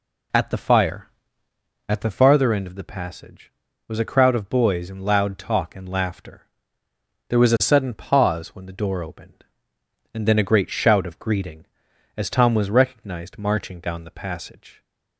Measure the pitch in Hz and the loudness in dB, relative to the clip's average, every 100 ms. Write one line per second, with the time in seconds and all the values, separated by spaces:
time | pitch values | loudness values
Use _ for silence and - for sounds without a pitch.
0 | _ _ _ 117 - - - 117 95 101 | _ _ _ -2 -2 -8 2 4 4 -4
1 | - _ _ _ _ _ _ _ - 107 | -18 _ _ _ _ _ _ _ -6 -4
2 | 110 - 131 143 127 104 95 92 - 98 | -4 4 4 6 2 -2 -4 -10 -12 -10
3 | 90 - - 92 - _ _ _ _ 110 | -10 -12 -20 -20 -20 _ _ _ _ -6
4 | 110 - 131 120 101 127 113 87 90 95 | 0 4 4 2 -2 0 2 0 -6 -6
5 | 98 101 101 95 - 107 80 95 92 95 | 0 0 0 -6 -2 -2 -2 -12 -6 -4
6 | 92 - - - _ _ _ _ _ _ | -4 -6 -20 -20 _ _ _ _ _ _
7 | _ _ _ 120 120 113 - 143 131 110 | _ _ _ 2 4 2 2 2 0 -10
8 | - 143 107 82 80 - 95 95 101 95 | 0 4 4 0 -10 -14 -16 -6 -4 -2
9 | 80 - 90 _ _ _ _ _ _ _ | -6 -12 -20 _ _ _ _ _ _ _
10 | _ 113 104 107 98 110 92 - 117 104 | _ -4 2 2 4 2 2 0 4 4
11 | 87 - - 101 90 80 - _ _ _ | 0 -8 -4 -2 -4 -12 -20 _ _ _
12 | _ - 104 - 120 110 101 113 131 _ | _ -8 -4 2 4 4 2 2 2 _
13 | 101 87 85 - 104 104 - 90 85 85 | -12 -10 -12 -6 -2 -2 -4 -8 -6 -6
14 | 82 - 98 87 - - - _ _ _ | -10 -12 -8 -8 -12 -20 -20 _ _ _
15 | _ | _